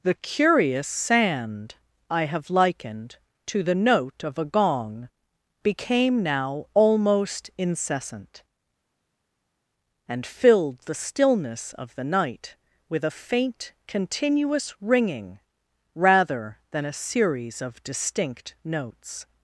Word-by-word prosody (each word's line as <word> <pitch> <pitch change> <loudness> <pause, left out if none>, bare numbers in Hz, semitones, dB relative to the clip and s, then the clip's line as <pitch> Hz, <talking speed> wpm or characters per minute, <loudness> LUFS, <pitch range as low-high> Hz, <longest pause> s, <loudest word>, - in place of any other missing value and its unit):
The 180 -1 +2
curious 150 - +3
sand 130 - 0 0.3
I 165 0 0
have 155 0 -5
likened 130 -12 0 0.3
to 205 - -2
the 180 0 +1
note 195 - +2
of 155 -1 -6
a 160 - -2
gong 125 - -1 0.5
became 245 +4 +1
now 140 -1 -2
almost 205 -2 +3
incessant, 145 - -5 1.7
and 120 0 -6
filled 175 - +4
the 155 - -7
stillness 195 - 0
of 125 -3 -13
the 130 - -8
night 155 - -2 0.3
with 160 -1 -2
a 155 - -4
faint, 245 0 -3 0.2
continuous 290 - -1
ringing 180 - 0 0.6
rather 160 - +4
than 150 -2 -3
a 145 - -5
series 135 - -2
of 125 -2 -10
distinct 130 -2 -4
notes. 150 -9 -8
160 Hz, 110 wpm, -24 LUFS, 130-210 Hz, 1.7 s, filled